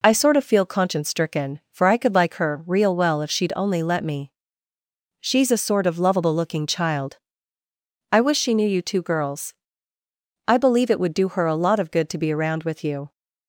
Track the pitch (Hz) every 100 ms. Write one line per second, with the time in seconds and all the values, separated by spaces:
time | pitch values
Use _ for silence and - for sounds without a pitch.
0 | 214 220 294 294 - 208 185 202 185 151
1 | 147 - 156 156 139 143 _ - 180 233
2 | 240 190 170 - 180 147 165 185 208 180
3 | 175 151 151 - 175 - 202 170 165 175
4 | 156 143 139 _ _ _ _ _ _ _
5 | _ _ - 254 262 226 - 208 180 165
6 | 185 190 165 156 165 156 151 - 165 147
7 | 139 - _ _ _ _ _ _ _ _
8 | _ 214 262 294 - 220 214 190 - 196
9 | 170 160 143 143 - _ _ _ _ _
10 | _ _ _ _ - 240 262 240 247 214
11 | 180 160 190 185 165 156 175 208 170 170
12 | 156 160 156 151 156 160 160 156 151 143
13 | 143 _ _ _